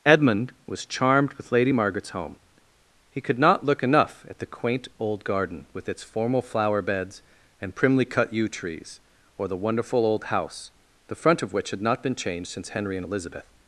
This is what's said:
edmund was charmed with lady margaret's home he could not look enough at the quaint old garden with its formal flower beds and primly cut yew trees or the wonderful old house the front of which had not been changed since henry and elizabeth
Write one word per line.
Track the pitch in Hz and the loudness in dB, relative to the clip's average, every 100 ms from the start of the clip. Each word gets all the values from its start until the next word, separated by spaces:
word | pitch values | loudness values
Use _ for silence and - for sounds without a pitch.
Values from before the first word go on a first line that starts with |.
edmund | 147 156 143 104 127 - | 8 8 6 2 -2 -10
was | - 92 - | -12 -10 -8
charmed | - 131 139 143 | 0 4 4 2
with | - - | -4 0
lady | 120 127 | 2 4
margaret's | 127 104 98 - | 2 0 -2 -8
home | 95 76 - _ _ _ _ _ _ _ | -8 -10 -12 _ _ _ _ _ _ _
he | 139 | -8
could | - 120 | -4 4
not | 147 196 135 | 4 4 0
look | 139 | 0
enough | 123 147 92 - - | 4 4 2 -4 -18
at | - | -14
the | - | -14
quaint | - 120 131 - _ | -6 -4 -4 -8 _
old | 107 104 - | -4 -4 -2
garden | 98 92 85 - | -2 -2 -6 -12
with | 95 - | -10 -8
its | 95 | -10
formal | - 110 117 127 | -8 -4 0 0
flower | - 113 107 104 | 0 0 2 0
beds | 95 98 92 - _ _ _ _ | 0 -4 -4 -12 _ _ _ _
and | 95 - | -12 2
primly | 131 131 120 | 4 4 2
cut | - 113 | 0 0
yew | 110 110 | 0 -2
trees | - 87 80 - - _ _ _ - | -4 -8 -10 -14 -20 _ _ _ -8
or | 98 | -6
the | 92 | -2
wonderful | 107 113 113 127 110 | -2 -2 0 2 2
old | 107 - | 0 0
house | 104 78 - - _ _ _ - | -2 -2 -10 -18 _ _ _ -14
the | 110 | 0
front | 156 165 | 2 2
of | 110 | 0
which | 98 - | -4 -4
had | 98 | -2
not | 110 123 | 0 0
been | 135 123 | -2 -4
changed | 104 87 87 | -4 -4 -8
since | - - | -10 -8
henry | 110 101 95 | -6 -4 -4
and | |
elizabeth | 87 101 85 80 - _ | -4 -6 -6 -12 -16 _